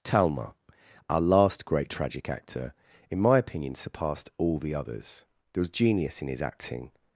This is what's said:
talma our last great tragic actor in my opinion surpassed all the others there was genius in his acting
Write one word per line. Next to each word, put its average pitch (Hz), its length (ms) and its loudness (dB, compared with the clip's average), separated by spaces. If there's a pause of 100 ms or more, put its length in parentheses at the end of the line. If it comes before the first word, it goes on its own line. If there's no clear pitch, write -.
talma 73 500 2 (560)
our 82 120 2
last 95 420 6
great 73 260 0
tragic 69 380 -6
actor - 460 -8 (380)
in 92 80 -2
my 120 180 6
opinion 73 380 -4
surpassed - 640 -6
all 82 200 2
the 76 160 -4
others 58 520 -8 (280)
there 92 80 0
was 90 80 0
genius 101 520 2
in 71 60 -6
his 65 140 -6
acting 64 500 -8 (240)